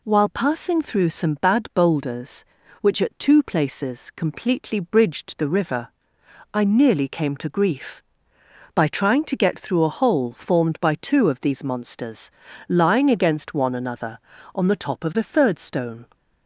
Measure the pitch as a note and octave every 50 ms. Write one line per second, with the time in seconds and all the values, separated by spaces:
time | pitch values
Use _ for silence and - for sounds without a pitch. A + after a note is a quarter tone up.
0 | _ G#3+ G#3+ G#3 G#3 G3 _ - A3+ C#4+ D#4+ - - - E4+ E4 D4+ - - G3+
1 | F3+ E3 - - - D#3+ D3+ - - F#3 G3+ A#3 G#3+ - _ F#3 F3 E3+ D#3+ C#3+
2 | - B2+ A#2+ B2 B2 - - - - _ _ _ _ _ - _ - G3+ - -
3 | G3 - _ _ - - D4 D4+ C#4 - - E3+ D3 C3+ - - C#3+ C3 B2 A#2+
4 | - - _ - E3 D#3 - - - A#3 B3+ - - - A3+ G#3 E3+ _ - A3
5 | A3+ F3+ C#3+ - - - - - D#3 C#3 D#3+ G3+ F#3 - C3 A#2+ A#2 - _ _
6 | _ _ _ _ _ _ - - - _ - G#3 G#3 G3+ G#3 A#3 D4 C#4 F#3+ C#3+
7 | C#3 C3+ - - D#3 C#3+ C#3 - - D3+ - G3 G3+ G3 D3 B2+ - - - -
8 | _ _ _ _ _ _ _ _ _ _ _ - - - _ F3 D#3+ D3 - -
9 | G3 G3 A#3 C#4+ D#4 - C#4 - G#3 F3+ - - - - F#3+ E3+ D#3+ D#3 - -
10 | C4+ B3 F#3+ C#3 B2 A#2+ A#2+ - - - F#3 E3+ E3 E3 D3+ - - D#3+ D3+ -
11 | - - C#4+ C#4+ A#3 E3 C3 - - D3 C3+ - - C3+ B2+ B2 A#2+ - - -
12 | B2+ A#2 A2 - - - _ _ _ - - - - - F3+ F3 E3+ E3 G3 B3
13 | C#4+ C#4+ B3 F3 G3 E3 D#3 D3+ - - - D3+ C3 B2+ B2+ B2 B2+ B2+ A#2+ -
14 | A#2+ A2+ A2 - _ _ - - - - _ - F3+ F#3 G3+ - - - C3+ -
15 | - D#3+ D#3+ A3+ G#3+ - - D#4 C#4+ A3+ C3+ - - - - C#3+ B2 A#2+ A2+ A#2
16 | A#2+ _ _ _ _ _ _ _ _